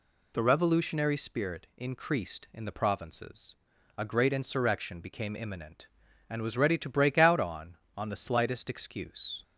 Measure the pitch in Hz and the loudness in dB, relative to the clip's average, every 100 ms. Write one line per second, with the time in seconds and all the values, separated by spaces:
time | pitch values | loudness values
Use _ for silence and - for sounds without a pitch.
0 | _ _ _ - 117 151 170 165 - 156 | _ _ _ 0 4 4 4 4 2 0
1 | 151 147 - - 95 85 - _ 127 127 | 0 0 -4 -4 -4 -6 -12 _ -8 -8
2 | - 143 92 - - - 107 - 107 101 | -2 -2 -2 -10 -12 -8 -8 0 0 0
3 | 80 - - - - - _ _ _ - | -2 -6 -6 -8 -10 -10 _ _ _ -8
4 | 107 110 131 135 - 135 120 101 - 87 | -2 2 2 2 0 2 2 0 -4 -8
5 | - - 107 104 113 92 78 82 - _ | -10 -6 -6 -4 -6 -8 -10 -16 -20 _
6 | _ _ _ 113 113 117 147 165 139 143 | _ _ _ -4 -2 2 4 2 0 2
7 | 143 160 165 170 90 80 87 90 _ - | 4 6 6 6 0 -4 -10 -18 _ -6
8 | 107 101 - 120 120 127 - - - 107 | -4 -4 0 2 2 -2 -6 -8 -8 -8
9 | 80 - - - - | -10 -10 -10 -10 -14